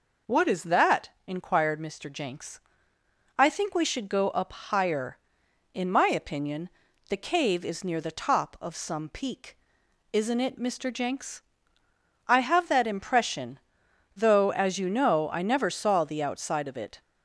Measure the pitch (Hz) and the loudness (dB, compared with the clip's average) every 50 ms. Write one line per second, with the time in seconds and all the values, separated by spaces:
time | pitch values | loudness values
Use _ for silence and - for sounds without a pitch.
0 | _ _ _ _ _ - 226 302 359 330 208 156 - 170 170 196 - - - - | _ _ _ _ _ 0 2 2 2 2 0 -2 0 2 4 4 6 6 4 2
1 | - - _ _ _ - 185 185 - - 190 165 156 156 156 151 160 156 - - | 0 -12 _ _ _ -8 -8 -8 -4 0 2 2 2 2 -2 -4 -8 -12 -12 -12
2 | - - 139 - 147 131 127 151 - - - - _ _ _ _ _ _ _ _ | -14 -14 -10 -10 -10 -10 -10 -12 -14 -16 -16 -18 _ _ _ _ _ _ _ _
3 | _ _ _ _ _ _ _ - 262 302 - - 403 403 - 349 320 - - 262 | _ _ _ _ _ _ _ 4 4 4 4 0 -2 0 0 0 0 0 -2 -4
4 | 208 190 - 196 196 196 - 180 185 _ - - - - 220 196 185 180 160 139 | -4 0 0 0 0 2 0 -2 -4 _ -10 -18 -8 -2 0 0 2 2 0 -2
5 | 127 123 - _ _ _ _ _ _ _ _ _ _ _ _ - 185 180 190 247 | -4 -6 -10 _ _ _ _ _ _ _ _ _ _ _ _ -4 -2 2 4 4
6 | 359 415 262 170 - - 160 143 147 147 147 151 170 185 _ _ _ _ _ _ | 4 4 2 -2 -4 -4 -6 -4 -4 -4 -4 -6 -8 -10 _ _ _ _ _ _
7 | _ _ 202 196 - - - 349 294 214 180 175 180 - 165 - - 185 165 160 | _ _ -6 -6 -4 -2 0 2 2 2 0 0 -2 -6 -8 -6 -6 -4 -4 -4
8 | 156 160 - - - - 269 190 147 - - - - 175 160 - - - 170 151 | -4 -6 -8 -6 0 2 2 2 0 -4 -10 -12 -12 -12 -10 -10 -8 -6 -6 -6
9 | 156 151 - - - 262 202 _ - - - _ _ _ _ _ _ _ _ _ | -6 -8 -10 -8 -8 -8 -8 _ -14 -20 -20 _ _ _ _ _ _ _ _ _
10 | _ _ - 214 214 226 233 240 254 269 - - 240 247 - - - 254 233 - | _ _ -2 -2 0 0 0 0 -2 -2 -4 -4 -6 -6 -6 -4 -6 -6 -4 -4
11 | 247 247 262 269 - - - - _ _ _ _ _ _ _ _ _ _ _ _ | -4 -4 -4 -6 -8 -14 -16 -16 _ _ _ _ _ _ _ _ _ _ _ _
12 | _ _ _ _ _ - 240 262 247 247 339 359 349 - 311 262 233 226 202 196 | _ _ _ _ _ 4 4 4 6 4 2 2 4 4 2 2 2 2 -4 -6
13 | - - 262 240 214 - - - 127 117 135 - _ _ _ _ _ _ _ _ | -4 2 2 2 2 2 -6 -6 -8 -10 -10 -16 _ _ _ _ _ _ _ _
14 | _ _ _ 196 220 226 208 202 196 202 - - 196 190 185 196 190 180 196 247 | _ _ _ 0 4 6 6 6 6 4 2 0 0 0 0 -2 -4 -2 0 2
15 | 285 233 170 156 156 151 - 165 180 208 254 285 254 180 - - - 214 202 175 | 4 4 4 4 2 0 -2 -2 0 0 0 2 0 -2 -2 0 0 2 4 4
16 | 160 147 156 151 147 139 95 - - - 165 151 147 139 - 123 107 - - - | 2 0 -2 -4 -2 -4 -4 -6 -4 -2 -2 -2 -2 -4 -8 -8 -10 -10 -12 -20
17 | _ _ _ _ | _ _ _ _